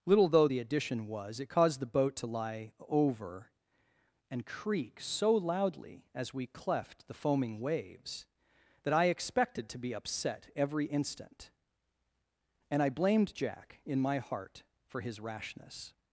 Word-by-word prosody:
Little 195 0 +8
though 160 -1 +9
the 130 -4 +2
addition 125 -3 -2
was, 110 +3 -7
it 140 - -7
caused 165 -5 +5
the 135 - -3
boat 135 +3 +2
to 120 - -4
lie 110 -1 -5
over 120 - 0 0.8
and 125 -3 -5
creak 210 -4 -4
so 215 +2 +3
loudly, 190 -3 -1
as 130 0 -6
we 130 -1 -3
cleft - - -4
the - - -12
foaming 130 -7 0
waves, 140 - -5 0.6
that 145 - 0
I 165 +3 +7
expected 175 - 0
to 125 - -9
be 125 0 -5
upset - - -4
every 145 +1 +1
instant; 145 -1 -4 1.2
and 145 0 +3
I 140 - +3
blamed 195 +7 +4
Jack - - -6
in 135 -3 0
my 140 +1 +2
heart 95 -6 -8 0.2
for - - -7
his 115 -4 -7
rashness. 110 -2 -10
135 Hz, 150 wpm, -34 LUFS, 115-160 Hz, 1.2 s, though